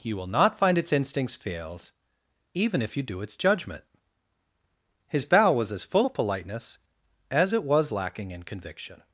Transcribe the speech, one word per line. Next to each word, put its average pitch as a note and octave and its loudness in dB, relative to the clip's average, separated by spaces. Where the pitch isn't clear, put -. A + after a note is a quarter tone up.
"You A2 -4
will F#2 -6
not D3 4
find F#3 4
its E3 0
instincts C3+ 0
fails E2+ -8
even F#3+ 0
if A2 -4
you A#2+ -2
do F#2+ -6
its - -12
judgment." F#3 0
His C#3+ -2
bow G3+ 6
was A2+ 0
as G2 -6
full A3+ 2
of C4 0
politeness G2 -4
as C#3+ 2
it A2+ 0
was D3 2
lacking G2 -4
in F2 -10
conviction. F2 -12